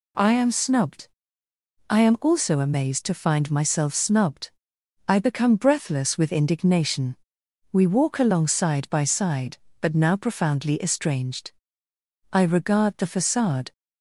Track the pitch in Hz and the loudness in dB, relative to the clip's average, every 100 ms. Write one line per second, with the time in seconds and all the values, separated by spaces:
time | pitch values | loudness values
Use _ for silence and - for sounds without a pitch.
0 | _ - 202 240 240 - - 262 156 - | _ 0 2 4 0 -2 0 0 0 -4
1 | - _ _ _ _ _ _ _ _ 214 | -20 _ _ _ _ _ _ _ _ 2
2 | 226 226 302 330 - 147 139 143 135 135 | 4 4 2 0 0 0 0 0 -2 -4
3 | - 180 165 151 147 147 151 - 147 - | -6 -4 0 0 0 -2 -2 -2 -2 -2
4 | - 214 180 - - _ _ _ _ _ | 0 0 0 -4 -18 _ _ _ _ _
5 | - 196 247 - 247 214 269 294 - 143 | -2 0 0 0 2 4 4 2 -2 -4
6 | 135 - 156 156 147 165 180 180 147 - | -4 -2 -2 0 0 2 2 2 0 -4
7 | 131 127 _ _ _ _ _ 190 185 214 | -6 -8 _ _ _ _ _ 2 2 2
8 | 302 - 240 180 156 - 170 143 - 156 | 0 0 2 2 0 0 0 -2 -2 -2
9 | 143 - 185 139 127 - - _ 170 160 | -2 -2 -2 -2 -6 -12 -20 _ -2 2
10 | 160 196 240 - 160 139 147 147 170 - | 2 2 -4 -2 -2 0 -2 -2 -4 -4
11 | 170 135 127 127 - _ _ _ _ _ | -2 -2 -4 -8 -14 _ _ _ _ _
12 | _ _ _ 190 180 175 180 208 214 - | _ _ _ 2 2 2 0 0 0 -2
13 | 180 185 - 247 214 131 123 _ _ _ | -4 -2 -2 -2 0 -2 -6 _ _ _